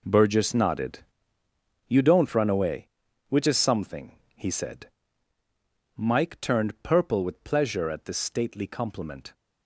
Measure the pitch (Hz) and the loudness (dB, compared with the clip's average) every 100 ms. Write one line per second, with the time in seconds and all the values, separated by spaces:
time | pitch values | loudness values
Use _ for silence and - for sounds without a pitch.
0 | 101 104 104 107 101 120 98 73 65 - | 4 4 6 4 0 0 0 -2 -6 -10
1 | _ _ _ _ _ _ _ _ _ 127 | _ _ _ _ _ _ _ _ _ 2
2 | 135 180 139 113 107 98 90 69 - _ | 6 4 4 0 2 2 0 -4 -12 _
3 | _ _ _ 143 151 131 - 113 90 76 | _ _ _ 0 2 2 0 0 -4 -12
4 | 64 _ _ _ 98 - 65 - - _ | -14 _ _ _ -6 -6 -8 -12 -20 _
5 | _ _ _ _ _ _ _ _ _ - | _ _ _ _ _ _ _ _ _ -4
6 | 113 120 170 - - 120 107 - - 170 | 0 2 0 -6 -2 0 -2 -6 0 0
7 | 170 104 90 - - 147 135 101 82 76 | 2 -2 -2 -6 -4 -2 0 -2 -4 -6
8 | - 90 - - 117 104 98 - 113 - | -8 -8 -6 -4 -4 -6 -8 -6 -8 -6
9 | 80 69 - _ _ _ | -10 -12 -18 _ _ _